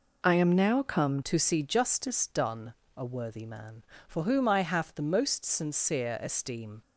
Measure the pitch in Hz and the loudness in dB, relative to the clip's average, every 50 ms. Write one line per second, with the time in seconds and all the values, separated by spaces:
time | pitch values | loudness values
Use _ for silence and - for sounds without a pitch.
0 | _ _ _ _ - 185 175 175 180 175 180 185 190 208 233 269 269 - - 180 | _ _ _ _ 2 4 6 6 6 6 6 6 4 4 4 2 0 0 0 2
1 | 147 139 139 139 135 - - 160 - - 175 156 143 - - 226 247 - - - | 2 2 0 -2 -2 0 0 0 2 2 0 0 -2 0 0 0 2 2 0 -2
2 | - 262 240 - - - _ 160 131 113 113 113 110 113 - _ _ _ _ - | -2 -4 -2 -2 -4 -2 _ -2 -2 -2 -2 -6 -10 -12 -14 _ _ _ _ -10
3 | 131 123 127 123 117 113 110 113 113 113 113 107 110 110 110 113 - _ - - | -8 -8 -6 -6 -6 -6 -8 -10 -12 -10 -12 -12 -14 -14 -16 -18 -20 _ -20 -20
4 | - - - 170 160 202 269 277 254 226 196 196 185 156 185 170 160 - _ - | -20 -8 -6 -2 0 2 2 2 4 4 4 2 2 0 0 -2 -2 -4 _ -6
5 | 147 147 175 214 277 277 - - - - - - 165 151 151 - - - 170 135 | -2 0 0 2 2 0 -2 -4 -2 -2 -2 -2 -2 -2 -2 0 0 0 0 -2
6 | 120 120 117 - - 165 - - - - 123 117 113 107 107 110 _ _ _ | -2 -4 -6 -6 -6 -6 -6 -6 -6 -6 -8 -8 -10 -12 -14 -16 _ _ _